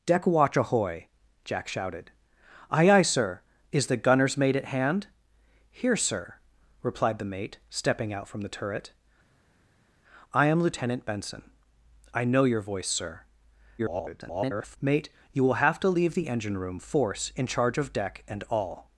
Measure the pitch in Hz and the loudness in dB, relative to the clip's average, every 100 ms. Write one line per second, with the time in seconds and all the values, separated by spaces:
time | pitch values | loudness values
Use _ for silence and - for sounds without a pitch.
0 | - 175 190 165 139 143 113 120 95 82 | 2 2 4 4 4 4 2 2 0 -4
1 | - _ _ _ - 95 - 107 95 87 | -14 _ _ _ -4 -4 -4 -6 -6 -8
2 | - _ _ _ - - - 147 175 202 | -14 _ _ _ -20 -20 -2 4 8 8
3 | 165 135 101 90 _ _ _ 151 - 123 | 6 2 0 -4 _ _ _ -2 0 2
4 | 127 131 135 139 135 135 - 131 131 190 | 4 6 4 2 2 0 -4 -2 0 -2
5 | - _ _ _ _ _ _ - 254 220 | -6 _ _ _ _ _ _ -4 0 0
6 | - 98 - - _ _ _ _ 123 - | 0 -4 -8 -20 _ _ _ _ -6 0
7 | 120 110 101 95 107 - _ - 143 120 | -2 0 -6 -8 -10 -12 _ -4 -2 -2
8 | 110 101 - 110 101 - 104 107 - _ | -4 -6 -10 -10 -10 -8 -6 -6 -10 _
9 | _ _ _ _ _ _ _ _ _ _ | _ _ _ _ _ _ _ _ _ _
10 | _ - - 123 147 165 170 - 123 127 | _ -20 -2 2 4 4 2 0 -4 -4
11 | - 104 - - - _ _ _ _ _ | -6 -6 -8 -14 -18 _ _ _ _ _
12 | - - 123 131 135 113 101 98 - - | -8 -2 2 4 4 2 -2 -6 -4 -4
13 | 87 85 _ _ _ _ _ - 110 87 | -6 -10 _ _ _ _ _ -4 -4 -4
14 | 78 - - 87 131 101 - - 139 147 | -8 -12 -8 -4 -2 -4 -8 -4 0 0
15 | - _ _ 135 131 113 143 - 196 175 | -2 _ _ 0 2 4 2 2 0 2
16 | 175 180 156 120 107 98 92 90 - 156 | 0 0 -4 -4 -4 -4 -6 -8 -2 0
17 | 113 - - - 127 - 120 120 135 117 | 0 -2 -8 -6 -4 0 0 0 -4 -4
18 | 95 - - 104 - 110 92 80 - | -4 -8 -10 -10 -4 -4 -4 -10 -16